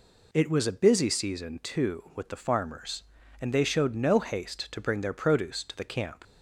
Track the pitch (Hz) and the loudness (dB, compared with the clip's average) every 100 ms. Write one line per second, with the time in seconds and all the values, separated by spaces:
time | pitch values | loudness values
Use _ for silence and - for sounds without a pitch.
0 | _ _ _ 156 160 156 113 95 202 220 | _ _ _ 0 2 2 0 6 6 6
1 | 120 - 101 90 85 82 - - 117 82 | 2 0 -4 -4 -6 -8 -6 0 0 -2
2 | - - - - - 117 85 78 - - | -10 -12 -10 -8 0 0 0 -10 -12 -12
3 | - - - - 123 135 143 160 139 113 | -14 -20 -20 -8 -2 0 2 2 0 0
4 | 135 214 - 98 - - - - 107 104 | 2 2 2 -6 -6 -12 -10 -6 -2 -2
5 | 98 - 156 151 87 - - - - - | -2 -2 2 2 0 -8 -10 -10 -8 -6
6 | 90 - - - | -6 -10 -20 -20